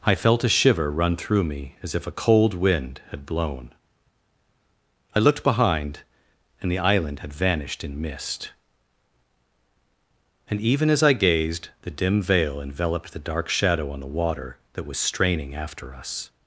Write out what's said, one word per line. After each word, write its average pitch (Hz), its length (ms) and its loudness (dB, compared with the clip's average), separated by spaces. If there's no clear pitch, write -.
I 101 120 4
felt 117 280 2
a 123 60 0
shiver 85 400 2
run 85 260 2
through 101 280 0
me 71 400 -6
as 85 100 -8
if 85 140 -4
a - 100 -10
cold 110 380 4
wind 82 460 0
had 71 120 -10
blown. 71 480 -4
I 107 40 4
looked 135 260 4
behind, 85 560 0
and 90 100 -2
the 90 60 0
island 87 420 0
had 73 140 -12
vanished 78 500 -2
in 71 160 -6
mist. - 520 -8
And 104 120 -2
even 139 280 2
as 151 120 4
I 147 100 6
gazed, 82 560 2
the 92 80 -8
dim 92 320 0
veil 80 400 2
enveloped 82 500 -4
the 78 80 -10
dark 78 300 -4
shadow 80 420 0
on 71 80 -8
the 69 60 -10
water 78 500 -4
that 78 120 -8
was 71 120 -8
straining 78 580 0
after 69 400 -10
us. - 340 -12